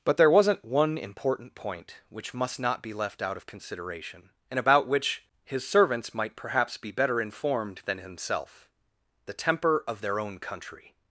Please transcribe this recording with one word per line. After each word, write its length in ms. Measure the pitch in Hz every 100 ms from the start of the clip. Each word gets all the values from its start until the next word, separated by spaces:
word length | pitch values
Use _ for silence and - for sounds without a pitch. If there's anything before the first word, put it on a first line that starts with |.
But 140 | - 143
there 140 | 156
wasn't 340 | 180 202 -
one 320 | 110 135 156 156
important 560 | 101 95 135 131 123
point 480 | - 107 90 - - _
which 240 | 110 -
must 260 | 123 127 -
not 220 | 127 120
be 120 | 107
left 280 | 107 104 -
out 160 | 95 92
of 80 |
consideration, 840 | - 104 - 90 87 85 - 90 92 _ _
and 100 | 131
about 280 | 123 143 127
which 400 | 139 - - _ _
his 220 | - 131 -
servants 460 | 196 175 120 -
might 220 | 110 110
perhaps 420 | - 113 127 120 -
be 140 | 107
better 300 | 101 135 117
informed 600 | 107 - 147 127 104 92
than 140 | - 95
himself, 680 | 92 87 - 92 - - _ _ _ _ _ _
the 80 | -
temper 500 | - - 165 165 156 -
of 140 | 107
their 180 | 101 104
own 200 | 107 95
country. 560 | - 92 - - - _ _